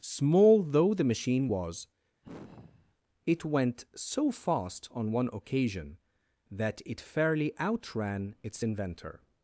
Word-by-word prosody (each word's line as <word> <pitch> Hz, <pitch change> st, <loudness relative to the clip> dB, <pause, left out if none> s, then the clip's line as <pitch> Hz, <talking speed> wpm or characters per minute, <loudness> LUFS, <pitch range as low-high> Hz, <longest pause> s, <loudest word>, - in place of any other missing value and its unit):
Small 195 Hz, +9 st, +6 dB
though 160 Hz, +6 st, +4 dB
the 175 Hz, -, +1 dB
machine 125 Hz, +2 st, +1 dB
was, 90 Hz, -6 st, -4 dB, 1.4 s
it 165 Hz, 0 st, 0 dB
went 130 Hz, -5 st, 0 dB
so 280 Hz, -1 st, -1 dB
fast 160 Hz, -, -4 dB
on 110 Hz, -3 st, -4 dB
one 125 Hz, +1 st, 0 dB
occasion 100 Hz, -, -3 dB, 0.5 s
that 105 Hz, +1 st, -4 dB
it 120 Hz, -, -9 dB
fairly 155 Hz, -1 st, 0 dB
outran 105 Hz, -, -4 dB
its 110 Hz, +1 st, -9 dB
inventor. 100 Hz, -7 st, -6 dB
125 Hz, 115 wpm, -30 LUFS, 105-160 Hz, 1.4 s, Small